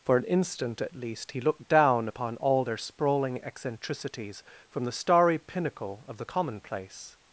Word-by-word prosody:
For 130 - +6
an 125 - -2
instant, 180 - -1
at - - -5
least, 120 -4 -8
he 130 - -6
looked 155 +4 -1
down 135 -8 +6
upon 115 +1 -5
all 135 -1 +3
their 115 -3 -3
sprawling 140 -3 -1
eccentricities 125 -3 -8 0.3
from - - -4
the 120 - -3
starry 170 +4 +5
pinnacle 150 - -6
of 110 - -13
the - - -7
commonplace. 105 - -6
130 Hz, 165 wpm, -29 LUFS, 115-155 Hz, 0.3 s, For